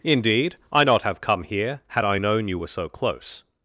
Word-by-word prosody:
Indeed, 130 +2 +3 0.2
I 145 0 +7
not 130 - +4
have - - -3
come 90 - 0
here 110 +8 -4
had 120 -2 0
I 100 -1 +2
known 105 +1 0
you 90 -1 -4
were 85 -1 -7
so - - -6
close." 60 0 -6
110 Hz, 215 wpm, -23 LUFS, 100-130 Hz, 0.2 s, I